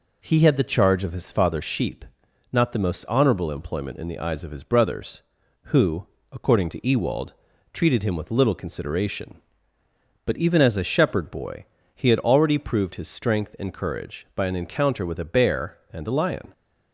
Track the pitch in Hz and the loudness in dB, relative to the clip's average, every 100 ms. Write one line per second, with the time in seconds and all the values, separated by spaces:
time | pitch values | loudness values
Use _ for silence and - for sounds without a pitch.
0 | _ _ - 160 160 139 127 - 95 95 | _ _ 0 6 6 4 0 4 4 4
1 | 95 87 - - 90 80 - - 113 - | 0 -6 -6 0 2 0 -6 -4 -4 -6
2 | - _ _ _ _ 123 120 110 92 87 | -20 _ _ _ _ 0 0 0 0 -2
3 | - 120 143 98 82 71 - 80 67 - | -2 2 4 2 -2 -4 -6 -6 -6 -8
4 | 85 62 80 80 80 73 - 120 98 50 | -8 -4 -4 -4 -6 -12 0 2 2 -2
5 | - - _ _ _ _ - 143 92 80 | -10 -18 _ _ _ _ 0 2 2 0
6 | - _ _ 131 - 113 85 - 127 131 | -8 _ _ -6 2 2 2 -4 -2 0
7 | 76 57 69 _ _ _ _ - 165 123 | -2 -4 -8 _ _ _ _ -2 0 2
8 | 101 82 76 117 127 92 82 - 71 82 | 0 -4 -2 2 2 0 -6 -8 -4 -2
9 | 101 - - - _ _ _ _ _ _ | -2 -6 -14 -18 _ _ _ _ _ _
10 | _ _ - - 170 170 131 101 87 - | _ _ -6 -2 2 6 4 4 -2 2
11 | 156 104 78 73 53 50 - _ _ _ | 2 2 -4 -10 -10 -12 -18 _ _ _
12 | 127 113 110 135 156 147 - 110 92 - | 2 2 4 4 4 0 0 -2 -2 -4
13 | 82 - 123 107 101 - 98 - 90 60 | -10 -4 -2 0 -2 -8 -8 -4 -6 -6
14 | 50 - _ - 95 90 85 - 143 123 | -8 -16 _ -4 -2 -2 -6 -2 -2 0
15 | 87 85 80 127 117 67 78 _ _ 87 | -4 -6 -2 2 2 0 -6 _ _ -10
16 | 80 135 185 - - _ _ _ _ | -4 -2 -2 -6 -12 _ _ _ _